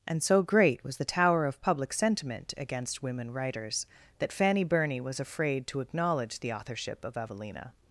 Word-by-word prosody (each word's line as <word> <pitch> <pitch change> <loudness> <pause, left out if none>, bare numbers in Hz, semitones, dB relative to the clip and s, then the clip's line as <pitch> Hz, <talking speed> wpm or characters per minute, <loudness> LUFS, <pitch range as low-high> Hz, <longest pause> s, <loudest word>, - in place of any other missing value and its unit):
And 160 -2 -1
so 195 +3 +7
great 185 - +5
was 135 -1 -8
the 145 - -4
tower 175 -2 +4
of 140 0 -4
public 135 -1 0
sentiment 205 - 0
against 130 -1 -5
women 125 -2 -6
writers 130 -4 -3 0.3
that - - -2
Fanny 195 -1 +3
Burney 155 -6 +1
was 130 +1 -6
afraid 140 -2 -2
to 140 - -3
acknowledge 155 -5 -2
the 120 -2 -4
authorship 110 +2 -7
of - - -9
Evelina. 105 -3 -9
135 Hz, 175 wpm, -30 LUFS, 125-165 Hz, 0.3 s, so